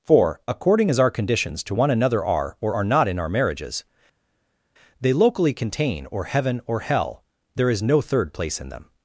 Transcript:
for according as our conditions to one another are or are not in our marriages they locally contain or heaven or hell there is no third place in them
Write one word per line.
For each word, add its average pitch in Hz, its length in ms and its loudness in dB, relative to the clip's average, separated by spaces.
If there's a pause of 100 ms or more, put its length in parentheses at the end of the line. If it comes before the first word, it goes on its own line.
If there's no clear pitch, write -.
for 98 400 4
according 196 420 0
as 127 100 2
our 127 120 4
conditions 98 540 -4
to - 100 -6
one 120 180 2
another 120 340 0
are 80 380 -2
or 107 140 -2
are 101 100 -2
not 123 240 2
in 90 100 -2
our 82 120 -2
marriages 87 560 -4 (1160)
they 131 120 2
locally 175 420 2
contain 101 560 -4
or 95 140 -4
heaven 131 420 -2
or 113 140 -2
hell 85 420 -2 (320)
there 123 160 2
is 104 100 0
no 139 220 4
third 104 300 -2
place 80 280 -6
in 67 80 -12
them 62 220 -16 (140)